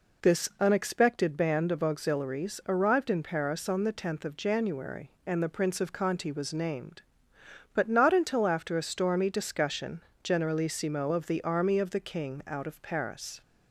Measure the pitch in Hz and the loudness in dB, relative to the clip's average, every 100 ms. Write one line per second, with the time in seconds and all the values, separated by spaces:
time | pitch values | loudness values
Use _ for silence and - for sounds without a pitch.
0 | _ _ 185 175 - _ 202 202 - - | _ _ 4 4 -2 _ 4 4 0 4
1 | 233 - 170 147 165 156 170 160 160 147 | 4 4 -2 2 2 2 0 0 0 0
2 | - 143 135 135 190 - - 185 202 262 | 0 0 -2 -4 -6 -8 -2 2 4 2
3 | 254 180 147 160 143 160 - 185 214 214 | 2 -2 -2 -2 0 -2 -2 0 0 -2
4 | 180 151 156 151 202 220 220 139 - - | -6 -4 -6 -4 -2 0 0 -4 -6 -10
5 | 147 _ - 175 165 - 190 - 180 - | -12 _ -4 0 0 0 -2 0 -6 -2
6 | 190 185 160 143 139 156 165 135 104 - | -2 0 -4 -4 -4 -2 -2 -4 -10 -18
7 | _ _ _ _ - - - - 220 226 | _ _ _ _ -20 -20 -4 -2 2 6
8 | 277 370 311 254 208 165 - 165 156 - | 6 6 2 2 2 0 0 -4 -2 0
9 | 180 180 190 202 - - 151 - - 165 | 2 2 0 -2 -4 -2 -2 -2 -8 -12
10 | - _ - 175 160 160 160 - 156 147 | -16 _ 0 0 2 0 -2 -2 -2 -2
11 | 143 170 156 165 160 170 185 196 190 202 | 0 -2 0 -2 0 2 2 2 0 -4
12 | - 170 139 139 - 143 147 - - 165 | -4 -6 -6 -8 -8 -8 -8 -10 -6 -4
13 | 113 - - - _ _ _ | -4 -8 -14 -14 _ _ _